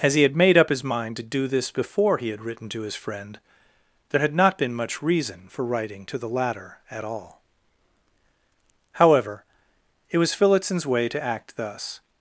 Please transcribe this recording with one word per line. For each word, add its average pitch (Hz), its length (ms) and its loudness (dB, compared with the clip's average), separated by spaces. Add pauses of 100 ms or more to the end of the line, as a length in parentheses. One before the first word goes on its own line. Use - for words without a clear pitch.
As 139 140 2
he 151 80 6
had 139 120 4
made 180 220 6
up 160 120 6
his 131 140 -2
mind 117 340 -4
to 117 60 -8
do 135 240 -2
this 127 220 -2
before 190 480 0
he 123 120 -4
had 107 120 -8
written 113 280 -10
to 113 120 -8
his 104 140 -8
friend, 104 440 -10 (680)
there 139 120 0
had 147 120 0
not 190 240 4
been 123 160 -2
much 117 300 -8
reason 135 440 -2
for - 160 -8
writing 110 440 -6
to - 100 -8
the 117 120 -8
latter 113 480 -4 (120)
at 110 160 -10
all. 107 380 -12 (1500)
However, 127 500 4 (680)
it 170 80 0
was 170 160 2
Phillotson's 190 520 2
way 120 220 0
to 147 140 -4
act 117 360 -6
thus. 104 440 -10 (200)